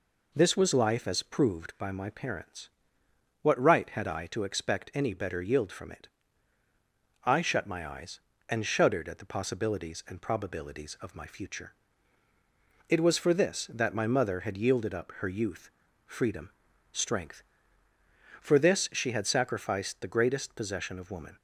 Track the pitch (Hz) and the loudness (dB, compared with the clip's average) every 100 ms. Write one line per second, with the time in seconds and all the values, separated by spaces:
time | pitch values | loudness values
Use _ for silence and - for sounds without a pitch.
0 | _ _ _ 135 170 - 190 135 107 117 | _ _ _ 4 4 4 4 4 4 0
1 | - 92 - - 131 82 80 - 98 95 | -2 -4 -4 2 2 2 -10 -8 -6 -6
2 | 98 - 135 85 - - - _ _ _ | -8 -8 -8 -8 -10 -20 -20 _ _ _
3 | _ _ _ _ 151 127 139 151 - - | _ _ _ _ 2 6 6 6 4 -4
4 | 98 80 85 117 98 - - 98 - 147 | -4 -4 -6 -4 -4 -4 -2 -2 -2 -2
5 | 139 92 95 90 92 131 98 - 82 - | -2 -2 -4 -4 0 0 0 -8 -16 -16
6 | - _ _ _ _ _ _ _ _ _ | -20 _ _ _ _ _ _ _ _ _
7 | _ _ - 143 170 117 98 90 76 69 | _ _ 2 2 4 -2 -2 -10 -8 -12
8 | 85 - _ _ - 113 104 - 165 90 | -14 -18 _ _ -4 -2 -2 4 4 4
9 | 78 80 104 101 95 95 110 98 82 82 | -6 -12 -8 -6 -6 -4 -2 -2 -6 -10
10 | - 92 - 113 98 85 73 69 76 - | -14 -12 -4 -4 -4 -8 -10 -12 -14 -12
11 | 92 85 80 - 95 - 90 _ _ _ | -14 -14 -16 -12 -12 -12 -14 _ _ _
12 | _ _ _ _ _ _ _ _ _ 165 | _ _ _ _ _ _ _ _ _ 4
13 | 170 160 175 170 131 - - 113 113 104 | 6 4 2 4 2 0 -10 -2 0 2
14 | 110 135 110 92 107 98 117 127 107 90 | 2 2 2 0 -4 0 2 2 0 -6
15 | - - 98 95 110 82 - _ _ _ | -10 -6 -4 -2 -4 -4 -20 _ _ _
16 | _ - 120 82 85 _ _ _ _ - | _ -2 -2 -2 -14 _ _ _ _ -6
17 | - 107 78 - _ _ _ _ _ _ | -2 -4 -4 -18 _ _ _ _ _ _
18 | _ _ - - - 147 160 190 - - | _ _ -20 -20 4 6 6 4 -2 -4
19 | 131 113 101 135 127 113 - 98 95 - | -2 -2 0 0 0 -4 -2 -2 -4 -8
20 | 92 113 123 135 - - 101 95 - 92 | -2 2 2 2 -6 -8 -6 -4 -6 -8
21 | 90 90 73 - | -10 -10 -12 -16